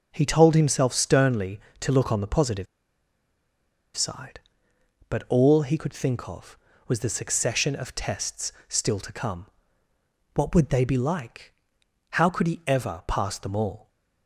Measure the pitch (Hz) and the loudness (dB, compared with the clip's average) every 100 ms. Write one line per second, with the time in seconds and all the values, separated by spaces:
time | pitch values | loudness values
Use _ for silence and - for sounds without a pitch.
0 | _ - 143 156 165 156 151 - 131 - | _ -4 0 6 8 8 2 2 0 0
1 | - 139 135 117 95 101 - _ - 135 | 2 4 4 0 -4 -10 -18 _ 0 0
2 | - 110 104 - 127 98 90 _ _ _ | 2 -2 0 -2 0 -4 -8 _ _ _
3 | _ _ _ _ _ _ _ _ _ - | _ _ _ _ _ _ _ _ _ -8
4 | - - 131 - _ _ _ _ _ _ | -8 -8 -18 -20 _ _ _ _ _ _
5 | _ 113 - 127 135 156 135 156 139 - | _ -4 2 4 6 6 2 -4 -4 -4
6 | 139 123 - 87 - - _ _ - 120 | -4 -4 -8 -14 -16 -20 _ _ -6 -4
7 | 117 - - - 127 110 151 139 123 - | -2 -6 -4 -2 -2 0 -2 -4 -8 -8
8 | - 101 - - - - _ - - 101 | -6 -6 -8 -8 -12 -12 _ -4 -2 -4
9 | - - 117 87 98 _ _ _ _ _ | -8 -8 -8 -8 -14 _ _ _ _ _
10 | _ _ _ - 143 180 135 127 127 131 | _ _ _ -4 2 2 2 0 2 0
11 | 131 175 113 - - _ _ _ _ _ | 0 -4 -8 -20 -20 _ _ _ _ _
12 | _ - 175 - 165 - - 135 113 82 | _ 0 0 2 -2 -2 -2 -2 -2 -8
13 | - - 98 - 98 101 107 104 _ _ | -4 -2 -2 -6 -6 -4 -4 -6 _ _
14 | _ _ | _ _